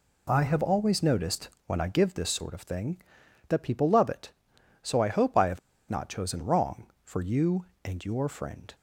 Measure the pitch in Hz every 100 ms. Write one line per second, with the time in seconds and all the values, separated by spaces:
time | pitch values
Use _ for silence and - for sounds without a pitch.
0 | _ _ - 131 139 160 151 196 214 196
1 | 160 113 80 - - _ - 92 85 -
2 | 95 - 85 - 85 90 - 90 117 180
3 | - - - _ _ 160 - 120 151 226
4 | 151 - - _ _ _ _ _ - 123
5 | 104 - 254 117 92 92 _ _ _ 90
6 | - - 90 85 82 170 67 - - _
7 | - 92 90 123 170 185 180 _ - 92
8 | 98 117 139 - 71 - - -